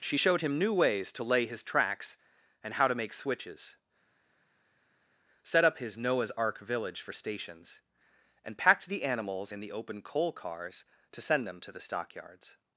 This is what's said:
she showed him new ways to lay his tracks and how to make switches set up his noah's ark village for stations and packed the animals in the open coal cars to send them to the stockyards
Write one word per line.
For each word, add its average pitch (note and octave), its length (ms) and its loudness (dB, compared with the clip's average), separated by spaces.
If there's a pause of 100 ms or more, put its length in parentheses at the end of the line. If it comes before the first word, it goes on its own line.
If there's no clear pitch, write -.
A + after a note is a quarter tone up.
she - 160 0
showed F3+ 280 4
him C#3+ 180 0
new G#3 160 2
ways A#2 380 4
to B2 120 -6
lay A#2+ 220 4
his A2+ 180 -10
tracks G2+ 540 0 (440)
and A2 120 -8
how C3+ 120 4
to B2+ 80 4
make A2+ 200 -4
switches - 640 -6 (1700)
set E3 220 6
up D#3+ 120 6
his A2 200 -6
noah's B2 340 2
ark A2 280 0
village G#2 440 -4
for - 100 -12
stations F2+ 680 -10 (600)
and A2 140 -10
packed - 300 6
the F3+ 180 -4
animals G#2 480 -2
in G2+ 100 -8
the G#2 120 -10
open G#2+ 280 -6
coal D#3 320 -2
cars F2 540 -10 (240)
to - 100 -16
send C3 280 0
them F2+ 120 -10
to F#2+ 120 -12
the F2+ 80 -12
stockyards F2 800 -10 (180)